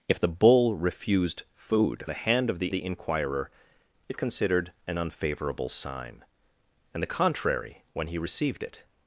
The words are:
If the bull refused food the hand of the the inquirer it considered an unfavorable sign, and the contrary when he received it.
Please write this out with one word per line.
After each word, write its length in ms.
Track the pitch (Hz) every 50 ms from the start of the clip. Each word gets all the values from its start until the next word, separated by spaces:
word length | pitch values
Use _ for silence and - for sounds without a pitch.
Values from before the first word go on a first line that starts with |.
| _
If 120 | - 95 -
the 80 | -
bull 480 | 85 82 - 107 117 127 123 123 117 104
refused 680 | 80 85 90 - - - - 101 92 90 85 - - - _ _
food 500 | _ - - 110 107 110 76 57 - -
the 80 | - 73
hand 360 | - - 110 117 127 127 117
of 100 | 98 85
the 120 | 92 90
the 120 | 95 92 90
inquirer 680 | 92 92 - - - 80 78 73 69 69 69 67 - _ _ _ _ _ _ _ _ _ _ _ -
it 100 | -
considered 580 | - - 123 - - 107 92 92 90 87 85 - _ _
an 100 | - 87
unfavorable 720 | 85 85 80 - - - 76 73 - 76 71 67 - 65 65
sign, 560 | - - - 69 67 65 62 58 53 - - _ _ _ _ _ _ _ _ _ _ _ _ _ _
and 80 | 82
the 40 | 82
contrary 800 | - - - 175 180 151 - - 80 69 60 57 53 - - _ _
when 140 | _ - 80
he 100 | 82 85
received 460 | 85 82 85 - - 151 143 - -
it. 220 | - - - - - _ _ _ _